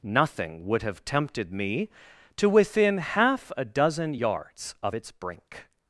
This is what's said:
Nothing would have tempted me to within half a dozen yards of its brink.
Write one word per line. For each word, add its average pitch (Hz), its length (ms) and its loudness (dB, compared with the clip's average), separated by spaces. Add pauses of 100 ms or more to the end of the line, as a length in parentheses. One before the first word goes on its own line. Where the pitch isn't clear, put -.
Nothing 98 600 -2
would 110 160 0
have 107 240 -6
tempted 131 480 -2
me 101 360 -4 (460)
to 208 140 2
within 202 480 4
half 233 580 0
a 131 100 -4
dozen 151 500 0
yards 110 680 -4
of 104 160 -2
its 113 160 -8
brink. - 600 -12 (200)